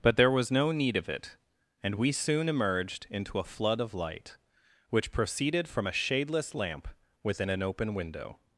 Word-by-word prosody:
But 115 -1 +6
there 125 +1 +9
was 130 -2 +2
no 140 +4 +4
need 140 -6 +1
of - - 0
it, - - -7 0.5
and 100 +1 -1
we 120 +7 +3
soon 155 +3 +2
emerged 95 -10 0
into 100 -1 -4
a - - -1
flood 110 +4 0
of 115 -2 -3
light, 85 -4 -7 0.5
which - - +1
proceeded 165 +4 +1
from 115 -10 -2
a 95 - -1
shadeless 145 - 0
lamp 85 -9 -4 0.4
within 100 -2 -1
an 95 0 0
open 105 +3 -2
window. 85 -5 -7
115 Hz, 180 wpm, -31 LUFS, 95-140 Hz, 0.5 s, there